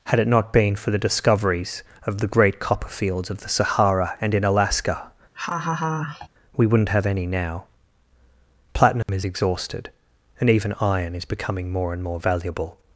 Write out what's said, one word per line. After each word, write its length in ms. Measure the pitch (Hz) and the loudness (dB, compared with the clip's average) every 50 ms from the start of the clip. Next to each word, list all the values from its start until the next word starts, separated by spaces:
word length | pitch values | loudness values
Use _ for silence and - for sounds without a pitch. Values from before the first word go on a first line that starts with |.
| _ | _
Had 140 | - - 117 | 2 2 2
it 80 | 110 | 4
not 260 | 117 120 113 107 - - | 4 4 2 2 4 2
been 220 | 120 107 101 101 | 4 4 4 0
for 160 | - - - | -2 -2 -2
the 60 | 104 | -2
discoveries 840 | 101 - 98 - - - 120 107 101 107 98 90 87 92 - - - - _ - - - | 0 0 -2 -2 2 4 4 4 4 4 0 0 0 -4 -8 -10 -14 -16 _ -20 -10 -8
of 120 | - 101 | -6 -4
the 100 | 101 - | -2 -4
great 320 | 101 - 113 107 98 - - | 0 4 6 6 6 4 -2
copper 300 | - - 107 - - - | -2 -2 -2 -2 -2 -10
fields 400 | - - 107 98 92 90 90 - | -6 -4 -2 -2 -2 -4 -6 -6
of 100 | 95 - | -10 -10
the 100 | - - | -8 -6
Sahara 680 | - - 101 - - - 107 98 95 92 90 87 - - | -2 -2 -2 0 2 4 4 4 4 2 0 -2 -4 -4
and 140 | 113 107 101 | -2 0 0
in 100 | 101 101 | 2 2
Alaska, 680 | 98 98 101 101 - - - - - - - - - _ _ _ _ _ - - - 175 165 151 165 165 156 165 160 156 156 156 147 151 - - - _ _ _ _ - | 2 2 2 2 2 0 -2 -2 -4 -4 -4 -8 -18 _ _ _ _ _ -10 -8 -6 -6 -4 -4 -4 -4 -4 -4 -4 -4 -4 -6 -8 -10 -14 -18 -20 _ _ _ _ 0
we 120 | - 120 | 2 4
wouldn't 220 | 107 117 113 107 101 | 4 6 4 4 2
have 180 | 107 104 95 | 0 0 0
any 200 | 101 98 95 90 | 0 -2 -2 -2
now. 380 | 87 90 92 87 85 82 85 - _ _ _ _ _ _ _ _ _ _ _ _ _ _ _ _ _ _ _ _ _ _ | -2 -2 -2 -2 -4 -6 -8 -12 _ _ _ _ _ _ _ _ _ _ _ _ _ _ _ _ _ _ _ _ _ _
Platinum 400 | - 135 120 135 120 113 - 98 | 4 4 4 4 0 -4 -2 -4
is 120 | 95 92 | -4 -4
exhausted, 680 | 95 90 - 110 95 90 - - - - - - - _ _ _ _ _ _ _ _ _ - | -6 -4 -2 0 0 0 -2 -6 -10 -10 -12 -12 -14 _ _ _ _ _ _ _ _ _ 0
and 100 | 127 120 | 2 4
even 260 | 113 107 98 101 95 - | 4 4 2 -2 -4 0
iron 340 | 107 101 95 92 87 85 87 | 0 0 2 0 -2 -4 -6
is 100 | 87 - | -8 -6
becoming 460 | - - - - - 98 95 90 90 | -8 -8 -6 -4 -6 -4 -4 -6 -4
more 220 | 92 92 90 87 87 | -4 -2 -2 -2 -4
and 100 | 87 90 | -4 -6
more 160 | 87 85 85 | -6 -6 -2
valuable. 580 | - 95 90 87 87 90 82 - 82 85 - _ _ _ _ | 0 0 0 0 -2 -6 -6 -6 -6 -8 -8 _ _ _ _